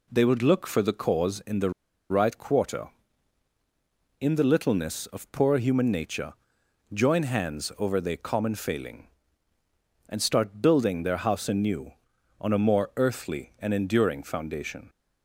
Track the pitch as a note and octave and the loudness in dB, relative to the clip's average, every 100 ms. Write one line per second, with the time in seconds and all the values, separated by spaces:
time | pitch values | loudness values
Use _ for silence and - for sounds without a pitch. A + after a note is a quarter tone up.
0 | _ A#2+ A#2+ B2 B2 F#3 - A#2 G#2 - | _ 2 4 4 4 2 2 0 0 -2
1 | - E2 F2+ G2+ - G#2 F#2+ - _ _ | -2 0 0 -2 -6 -2 -2 -2 _ _
2 | _ G2 A2 - - C#3 F#2+ A#1 G1+ _ | _ 2 2 -2 0 0 0 -6 -10 _
3 | _ _ _ _ _ _ _ _ _ _ | _ _ _ _ _ _ _ _ _ _
4 | _ _ C#3 D#3 C3 E3 - F#2+ D#2+ - | _ _ -2 2 4 2 2 0 -2 -6
5 | - - - - C#3 C#3+ A#2+ C3 B2 F2+ | -10 -14 -14 0 2 2 2 2 2 0
6 | D#2 - D2+ - _ _ _ _ _ G#2 | -4 -8 -10 -12 _ _ _ _ _ 0
7 | B2+ E3+ C#3+ B2 F2 D2+ - - G2+ F#2+ | 2 2 0 -2 -2 -4 -10 -4 0 0
8 | F2 D#2+ - A2+ A2 G#2+ - D2+ B1 A#1 | -2 -6 -4 -2 -2 -4 -4 -6 -8 -14
9 | - _ _ _ _ _ _ _ _ _ | -20 _ _ _ _ _ _ _ _ _
10 | - G#2 - B2+ G#2 G#2 D3+ D#3 A2+ E2+ | -12 -4 0 2 0 2 4 4 2 0
11 | E2+ F2+ A2+ G2+ - G2+ G#2+ E2+ - - | -2 0 0 -2 0 0 0 -2 -6 -18
12 | _ _ _ _ G#2+ G#2 G#2+ G2+ G2+ - | _ _ _ _ 0 2 4 2 0 0
13 | B2+ A#2 - D2 - _ G#2 G2+ F#2+ A2+ | 0 0 -8 -8 -8 _ -4 -2 2 2
14 | G2+ C#2 - E2 D#2+ D#2 - - - _ | 2 0 -8 -8 -6 -8 -8 -12 -18 _
15 | _ _ | _ _